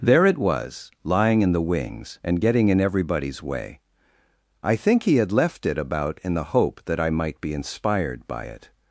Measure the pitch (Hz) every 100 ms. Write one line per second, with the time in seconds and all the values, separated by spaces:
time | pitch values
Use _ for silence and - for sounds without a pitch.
0 | 120 143 190 175 101 67 62 - - _
1 | 78 92 110 110 95 85 82 85 58 55
2 | - - - 87 107 120 107 95 95 95
3 | 82 85 69 65 69 67 50 - _ _
4 | _ _ _ _ _ _ 98 113 202 240
5 | - 135 98 107 165 - - 71 69 76
6 | 73 - 92 85 78 131 80 - - 80
7 | 82 80 80 - 76 76 69 - 107 104
8 | 78 62 - 58 57 55 - _ _